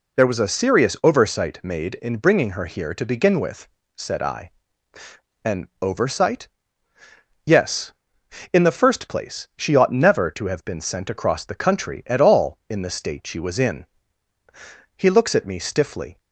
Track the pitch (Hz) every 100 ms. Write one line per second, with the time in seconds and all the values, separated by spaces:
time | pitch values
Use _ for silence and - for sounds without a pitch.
0 | _ - 127 117 101 - 247 220 104 -
1 | 151 143 107 - 82 - 90 82 87 -
2 | 117 117 - 220 110 92 87 - 78 87
3 | 117 120 196 180 87 - - _ _ -
4 | - 85 69 58 - _ _ _ _ -
5 | - - _ _ 110 98 - _ 95 90
6 | 127 - 190 247 - _ _ _ _ _
7 | - _ _ _ - 156 - - - _
8 | _ _ _ - - 180 175 - 254 233
9 | - 87 - - - - - 143 123 127
10 | 175 185 85 - 98 90 - 85 - 92
11 | 92 - 95 80 - - - 196 - 69
12 | - 123 160 165 71 - _ 104 90 -
13 | 90 71 - 85 90 92 127 67 - _
14 | _ _ _ _ _ - - - _ _
15 | 190 196 226 135 - 92 - - 143 -
16 | 65 - _